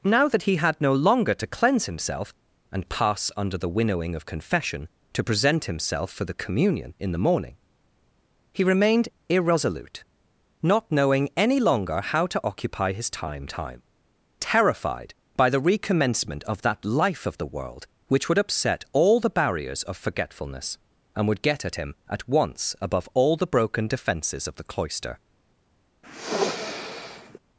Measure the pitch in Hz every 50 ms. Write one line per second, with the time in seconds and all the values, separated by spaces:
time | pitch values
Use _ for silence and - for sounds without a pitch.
0 | - 190 220 247 285 294 - 202 - 202 190 151 160 165 151 _ 147 139 135 135
1 | 147 190 240 254 202 110 101 - - - - - - 254 277 226 - - 85 78
2 | - - 73 69 101 - - _ _ _ _ _ _ _ - 95 87 _ - -
3 | 120 107 104 - - - - - 101 98 92 87 95 87 85 107 113 110 98 85
4 | 82 85 87 80 - - - 78 - - - 170 - - - 69 73 - _ _
5 | _ _ - - 110 - 110 104 113 143 160 160 - - 87 80 - - - 73
6 | 85 - - - 98 85 87 - - - 92 110 175 208 156 85 62 62 - _
7 | 92 98 85 85 101 160 180 127 80 60 - _ _ _ _ _ _ _ _ _
8 | _ _ _ _ _ _ _ _ _ _ _ - 185 185 185 190 202 214 226 233
9 | 233 - _ _ _ - 170 185 175 165 170 156 147 120 82 67 58 - - -
10 | - _ _ _ _ _ _ _ _ _ _ _ - 160 196 226 _ _ 160 143
11 | 139 139 135 135 139 - _ - 202 240 269 277 240 175 139 110 - 85 78 95
12 | 104 - - 156 175 180 - 208 - 107 95 - - 110 - - 98 95 95 101
13 | 113 - - - - 78 73 71 69 69 - - 80 65 62 60 _ _ _ _
14 | _ _ _ _ _ _ _ _ - - - 226 220 175 120 - - 82 62 -
15 | - - - _ _ _ _ - 127 127 127 139 135 170 208 208 - - 190 160
16 | 143 127 117 - - - 73 73 - - 104 90 - 120 107 _ - 104 113 143
17 | 175 202 160 - - 95 - - - 69 67 71 65 62 62 - - _ _ _
18 | _ _ 131 135 - - 170 196 202 - - - - 113 90 - - _ - 135
19 | 170 196 226 240 214 220 - 175 151 123 92 78 71 65 69 - - - 92 -
20 | - 113 - - 87 - - - 76 71 67 65 - - - _ _ _ _ _
21 | _ _ _ 107 107 104 107 - - 147 147 - - 92 - - 78 71 - _
22 | _ - - - - - 127 156 127 80 60 - - - - _ 101 92 - 92
23 | - - _ 131 127 151 165 156 180 - - 123 113 107 - - 110 107 - -
24 | - - 95 82 - - - 69 - 80 - - 78 - - - 85 73 - -
25 | - 62 57 - _ _ _ _ _ _ _ _ _ _ _ _ _ _ _ _
26 | - - - - - - - 196 196 - - - - 214 - - - - - -
27 | - - - - - - - - _ _ _